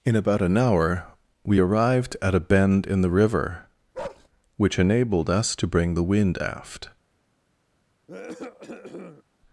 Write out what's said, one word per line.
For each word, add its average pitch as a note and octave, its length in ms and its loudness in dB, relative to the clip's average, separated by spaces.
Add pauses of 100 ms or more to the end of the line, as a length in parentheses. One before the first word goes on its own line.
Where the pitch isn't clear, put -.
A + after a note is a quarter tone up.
In A#2 120 2
about G#2 260 2
an F#2 160 2
hour F2+ 480 0 (380)
we G2+ 160 2
arrived A#2 640 2
at F#2+ 120 0
a F#2 60 2
bend G2 460 4
in F#2+ 160 0
the F2+ 80 2
river, F#2 560 0 (920)
which G2 220 0
enabled G2 500 2
us G2 280 -2
to - 100 -4
bring E2+ 280 0
the E2+ 100 0
wind G2 360 0
aft. - 500 -10 (2500)